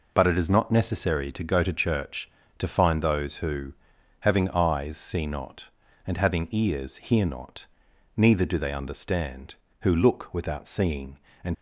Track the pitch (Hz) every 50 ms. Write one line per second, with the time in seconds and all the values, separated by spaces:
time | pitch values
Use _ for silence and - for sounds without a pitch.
0 | _ _ _ 101 92 90 85 90 82 80 98 107 - - 113 113 110 - 107 -
1 | - 92 80 71 69 69 - - 80 80 92 90 85 92 82 - - 87 80 71
2 | 69 - - - - _ _ _ _ _ _ _ - - - - 92 85 80 80
3 | 78 80 73 73 73 71 - - - 80 73 71 69 67 - _ _ _ _ _
4 | _ _ _ _ - 107 92 98 92 95 - 87 87 82 76 69 69 76 78 -
5 | - - - 82 78 73 73 71 65 - - - - - _ _ _ _ _ _
6 | _ 95 87 78 98 95 85 82 82 - - 107 110 101 78 69 67 67 - -
7 | - - 120 110 98 82 67 62 64 - _ - - _ _ _ _ _ _ _
8 | _ _ _ - 107 117 110 87 92 80 90 78 73 69 71 69 67 69 73 -
9 | - - 95 87 80 67 64 64 67 - - _ _ _ _ _ - 98 87 82
10 | 101 123 - - - - - 87 - - 76 - - - - - 98 85 76 69
11 | 67 67 71 - _ _ _ _ - 90 87 _